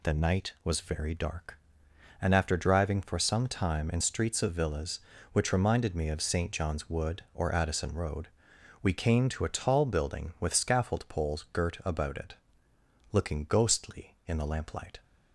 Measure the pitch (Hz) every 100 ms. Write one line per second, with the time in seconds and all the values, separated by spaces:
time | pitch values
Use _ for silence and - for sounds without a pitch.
0 | - 76 82 95 - - - 78 - 82
1 | 78 82 78 85 - - _ _ _ -
2 | - - 95 95 - 90 95 95 98 98
3 | - 87 - 110 127 - 90 78 78 85
4 | - - 113 - 104 85 80 73 80 -
5 | - - - 104 - 92 101 120 117 85
6 | 78 78 - 90 85 - 78 76 - 82
7 | 78 80 - - 90 85 80 76 73 76
8 | 82 71 76 _ _ - - - 101 87
9 | 117 117 127 - 82 - - 135 139 90
10 | 73 73 76 - 85 - - 123 117 -
11 | - - 76 76 - - 85 - - 80
12 | 73 67 - - _ _ _ _ _ _
13 | _ 104 - 76 76 107 117 - - -
14 | - _ - 80 76 78 78 - - -
15 | _ _ _